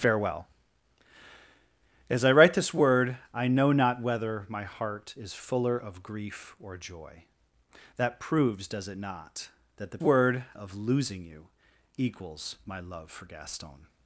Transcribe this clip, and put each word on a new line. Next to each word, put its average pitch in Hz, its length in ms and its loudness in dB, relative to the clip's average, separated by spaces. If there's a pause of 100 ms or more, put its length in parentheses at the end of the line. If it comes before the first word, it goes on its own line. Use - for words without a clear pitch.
Farewell. 104 460 0 (1600)
As 123 160 0
I 131 60 8
write 160 240 10
this - 180 0
word, 127 440 4 (180)
I 123 120 -2
know 135 240 4
not 123 300 2
whether 110 480 -4
my 104 140 -6
heart 107 520 -8
is 107 180 -14
fuller 120 440 -2
of 95 240 -12
grief 104 580 -12
or 95 160 -14
joy. 82 500 -16 (720)
That 123 200 0
proves, 117 480 0
does 98 220 -8
it 98 80 -12
not, 95 540 -12 (260)
that - 160 -10
the 190 80 -12
word 127 520 4
of 98 240 -14
losing 104 480 -2
you 78 240 -20 (480)
equals 95 580 -6 (100)
my 95 140 -10
love 87 320 -14
for - 140 -18
Gaston? 76 640 -16 (160)